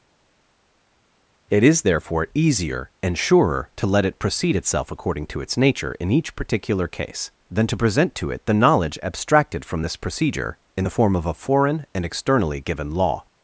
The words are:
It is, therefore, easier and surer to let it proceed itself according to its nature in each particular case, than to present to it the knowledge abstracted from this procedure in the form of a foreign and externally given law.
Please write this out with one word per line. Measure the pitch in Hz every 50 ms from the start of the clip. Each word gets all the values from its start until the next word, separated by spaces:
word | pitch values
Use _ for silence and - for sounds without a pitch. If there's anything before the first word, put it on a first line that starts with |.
| _ _ _ _ _ _ _ _ _ _ _ _ _ _ _ _ _ _ _ _ _ _ _ _ _ _ _ _ _ _
It | 104 101 107
is, | 143 165 156
therefore, | - 101 85 76 - - 82 82 82 - -
easier | 147 160 160 131 101 87 76 64 64 64 - _ _
and | - 92 87
surer | - - - 180 180 135 85 69 65 64 _ _
to | - -
let | 98 98 101 95
it | 95 - _
proceed | - 101 - - - 175 127
itself | 90 - - - 76 64 -
according | 80 - - 95 80 76 76
to | - - 76
its | 67 - -
nature | 123 127 139 - - - 65 - -
in | 82 90
each | 113 165 156 - _
particular | - - - - 104 - - 107 92 87
case, | 85 - - 82 - - - - - _ _ _ _
than | 87 95 113
to | - -
present | 92 117 110 95 131 175 180 _
to | - - 71
it | 64 64 _
the | - 107
knowledge | 104 117 143 160 113 85 76 - -
abstracted | - 92 - - - - 151 151 147 _ - 78 -
from | - - 80
this | 80 85 -
procedure | - - 92 - - 165 143 - 67 60 55 - _ _ _ _
in | 95
the | 92 92 -
form | - 113 101 95
of | 90 78
a | 85 80
foreign | - - - 135 139 139 139 151 160 139 _
and | _ 185 87
externally | 82 - - - 135 135 123 92 76 73 71
given | 69 - 82 71 73 73 78
law. | 87 92 82 60 - - _ _ _